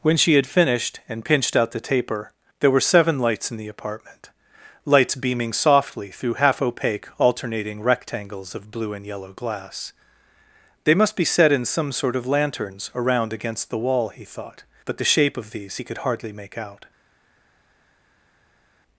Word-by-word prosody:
When 160 -1 +3
she 160 +1 +6
had 140 -2 +5
finished, 130 - +2
and 110 0 -8
pinched 145 -6 +2
out 115 -1 +3
the 115 - -5
taper, 110 -4 -3 0.3
there 140 - +5
were 135 0 +4
seven 165 -5 +5
lights 115 -2 -1
in 115 - -7
the 110 -1 -10
apartment 105 0 -11 0.5
lights 140 -3 +5
beaming 125 -4 -3
softly 140 -7 +3
through 120 +5 -4
half 140 +1 +3
opaque 120 -5 -2
alternating 110 -4 0
rectangles 105 -6 -3
of 105 +2 -11
blue 110 -2 -5
and 100 0 -11
yellow 100 -2 -10
glass. 105 -3 -8 0.9
They 155 - +6
must 215 +2 +3
be 180 - +1
set 165 -2 +5
in 130 -4 +2
some 150 +2 -1
sort 130 -1 -1
of 125 -1 -3
lanterns 130 -8 -2
around 120 -2 0
against 110 0 -5
the - - -4
wall, 120 -1 0
he - - -17
thought, - - -13 0.2
but - - -6
the - - -3
shape 145 -2 +4
of 110 -1 -9
these 100 -3 -9
he - - -6
could - - -9
hardly 110 - -4
make 100 0 -15
out. 100 -3 -10
120 Hz, 170 wpm, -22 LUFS, 105-140 Hz, 0.9 s, she